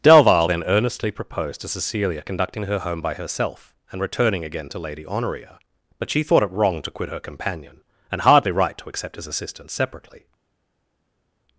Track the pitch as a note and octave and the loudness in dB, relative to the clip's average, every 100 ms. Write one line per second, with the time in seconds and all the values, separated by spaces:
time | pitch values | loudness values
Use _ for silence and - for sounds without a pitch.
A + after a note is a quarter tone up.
0 | - D#3+ G#2+ F2 E2+ E2+ E2+ G2+ A#2+ - | 10 10 10 6 4 0 2 0 0 -4
1 | A2 - - - D2+ - - F#2+ - A2 | -6 -6 -8 -6 -6 -8 -10 -6 -6 -2
2 | G2 D#2 - F#2 F#2 A2 G2 G2+ F2 E2+ | -2 -4 -6 -4 -4 -4 -4 -4 -4 -4
3 | D#2 D2+ E2+ - G#2+ - - _ _ F#2+ | -4 -6 -8 -4 -4 -4 -20 _ _ -6
4 | F#2+ - A#2 F#2+ D#2+ D#2 D2 F#2+ D#2+ D2 | -6 0 0 0 -6 -8 -8 -8 -8 -10
5 | D#2 G#2 A#2 C#2+ A#1 - _ _ _ _ | -6 -4 -4 -6 -12 -20 _ _ _ _
6 | - D3+ D3+ D#3+ G2+ F#2+ G2+ E2+ - - | -4 -4 4 4 4 2 2 0 -8 -8
7 | D#2+ E2 - E2 G2+ E2+ C#2+ - _ _ | -6 -6 -10 -8 -8 -8 -14 -20 _ _
8 | _ F#2 F2+ C#3+ G2+ F2+ F2 - - - | _ 2 6 6 6 0 0 -2 -12 -10
9 | F2 - D2+ - - - D2 - C3 - | -10 -12 -10 -10 -10 -14 -14 -6 -6 -6
10 | - - _ _ _ _ _ _ _ _ | -20 -20 _ _ _ _ _ _ _ _
11 | _ _ _ _ _ | _ _ _ _ _